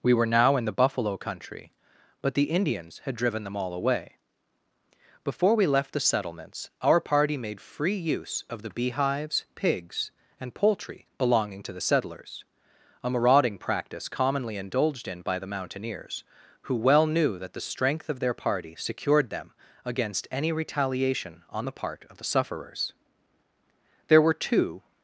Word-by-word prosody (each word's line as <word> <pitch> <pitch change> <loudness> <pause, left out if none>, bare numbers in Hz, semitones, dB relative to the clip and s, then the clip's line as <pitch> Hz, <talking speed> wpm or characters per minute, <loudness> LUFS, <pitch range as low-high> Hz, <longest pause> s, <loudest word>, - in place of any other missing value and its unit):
We 125 - +6
were 115 0 +4
now 115 +4 +6
in 125 -4 0
the 110 - -1
buffalo 125 -2 +2
country, - - -9 0.5
but 140 - 0
the 145 0 +2
Indians 160 - -1
had 135 - -3
driven 115 -2 -1
them 100 0 -8
all 95 -3 -3
away. 90 0 -1 1.1
Before 195 +5 +3
we 205 -4 +4
left 135 -1 +1
the 145 - 0
settlements, 85 - -1
our 170 - +6
party 150 -1 +2
made 105 -5 -7
free 175 +8 -2
use 165 -6 -2
of 115 -3 -8
the 110 - -7
beehives, 140 +6 -1
pigs, 85 -1 -1 0.3
and 125 -1 -9
poultry 210 0 0
belonging 110 -6 +2
to 100 - -8
the 90 - -4
settlers; - - -1 0.6
a 125 - -1
marauding 125 -3 +5
practice - - -4
commonly 130 -4 -1
indulged 130 +8 -1
in 90 -1 -7
by 95 +1 -1
the 95 - -8
mountaineers, 100 +3 -7 0.4
who - - -2
well 135 +6 +6
knew 155 - +2
that 95 +1 -10
the - - -7
strength 145 +5 -1
of 145 -4 -3
their 125 -1 +1
party 80 -7 -3
secured 145 - +1
them - - -8 0.3
against 120 -6 -2
any 145 +5 0
retaliation 135 -5 -1
on - - -4
the - - -6
part - - -7
of - - -20
the - - -19
sufferers. - - -1 1.1
There 155 0 +10
were 160 +1 +5
two - - 0
125 Hz, 160 wpm, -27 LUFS, 105-145 Hz, 1.1 s, There